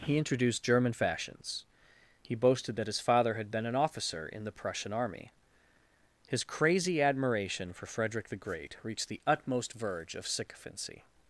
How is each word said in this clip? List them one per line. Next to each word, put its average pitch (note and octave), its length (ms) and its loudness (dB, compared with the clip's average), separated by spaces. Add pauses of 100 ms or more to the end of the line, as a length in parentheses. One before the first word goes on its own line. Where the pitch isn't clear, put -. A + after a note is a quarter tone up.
He D3 120 2
introduced B2 460 2
German B2 300 4
fashions. - 720 -4 (560)
He - 140 -4
boasted B2 400 4
that G#2+ 120 -2
his G#2+ 120 -4
father A#2+ 360 4
had G#2+ 140 -6
been A2 160 -2
an A#2 100 -2
officer B2+ 520 -2
in G#2+ 180 -10
the G#2 60 -6
Prussian - 420 -6
army. A2+ 400 -4 (920)
His - 180 -2
crazy E3+ 580 2
admiration A#2+ 720 2
for - 140 -12
Frederick A2 420 -2
the - 80 -6
Great F2+ 480 -8
reached A2 240 -4
the - 180 -10
utmost C3+ 480 0
verge F#2+ 420 -6
of F2+ 120 -8
sycophancy. - 760 -8 (260)